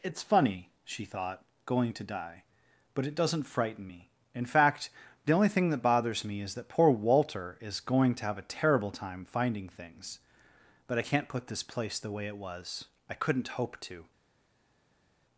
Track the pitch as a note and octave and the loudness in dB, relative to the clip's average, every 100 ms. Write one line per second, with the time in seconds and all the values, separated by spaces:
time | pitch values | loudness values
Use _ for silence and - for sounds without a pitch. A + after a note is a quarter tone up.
0 | F#3 D#3+ - G3+ B2+ F#2 F2+ _ - - | -8 -10 2 4 4 0 -12 _ -14 -12
1 | G#2 G2 F#2 F#2+ _ _ - B2+ A#2+ G#2 | -10 -6 -8 -8 _ _ -2 0 0 -4
2 | G#2 G2 E2+ E2 _ _ _ _ _ - | -8 -8 -8 -14 _ _ _ _ _ -4
3 | C3+ D3+ D#3+ E3 C3+ - A2+ G#2+ F#2+ F2 | -4 0 0 0 -4 -2 -2 -4 -14 -16
4 | - _ _ B2 A#2+ D#3 D3 C#3 - - | -20 _ _ -8 2 6 6 4 -14 -14
5 | - _ - E3 G#3 G3+ F3 C#3 A#2+ A#2+ | -20 _ 2 4 4 4 2 2 4 4
6 | A#2 G#2+ G#2 G2+ G2 - - - E3 A#2 | 2 -4 -6 -6 -6 -10 -4 6 6 6
7 | G#2+ C3 C#3 G2 F2+ - G#2+ F#2+ - C3 | 6 4 4 -6 -10 -10 -10 -10 0 4
8 | C3 A#2+ G#2+ G2 - - D#3 C3+ G2+ - | 4 2 -4 -6 -10 0 4 4 2 -6
9 | G2 F#2 F2+ A#2+ B2 G#2 F#2+ - E2+ - | -8 -10 -6 -2 0 -2 -8 -14 -16 -16
10 | - - _ _ _ _ _ _ - A#2+ | -16 -16 _ _ _ _ _ _ -4 -2
11 | - C#3+ - B2 - G#2+ - - G#2+ - | 0 -2 0 -8 -6 -10 -8 -6 -6 -6
12 | A2 G#2 G#2 G#2 G2 F2 F2+ - - _ | -6 -6 -6 -8 -10 -10 -10 -12 -14 _
13 | _ - - C3 A2+ - A#2 - - F2 | _ -6 -2 -2 -2 -6 -6 -8 -14 -14
14 | - _ _ _ _ _ _ _ _ _ | -18 _ _ _ _ _ _ _ _ _
15 | _ _ _ | _ _ _